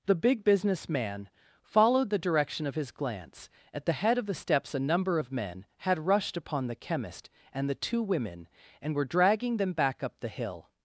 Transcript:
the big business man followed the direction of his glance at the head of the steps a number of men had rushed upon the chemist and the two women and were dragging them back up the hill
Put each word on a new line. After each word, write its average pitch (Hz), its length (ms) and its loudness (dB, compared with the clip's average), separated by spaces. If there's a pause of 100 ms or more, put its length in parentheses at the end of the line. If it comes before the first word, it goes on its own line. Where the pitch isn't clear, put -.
the 196 80 4
big 220 280 2
business 202 460 2
man 101 400 -4 (320)
followed 240 480 2
the 202 100 -2
direction 160 480 0
of 139 100 -4
his 143 160 -4
glance 101 560 -8 (240)
at - 120 -8
the 165 80 2
head 214 240 0
of 220 100 -4
the 190 80 -2
steps - 380 0
a 139 60 -2
number 170 400 0
of 131 140 -4
men 95 340 -6 (140)
had 165 260 0
rushed 196 320 0
upon 135 300 -4
the 117 80 -4
chemist 123 540 -6 (220)
and 139 160 -2
the 139 80 0
two - 280 -2
women 110 440 -2 (360)
and 151 120 -4
were 143 120 2
dragging 208 500 2
them 190 160 0
back 143 320 0
up - 160 -6
the 117 80 -4
hill 98 420 -6 (160)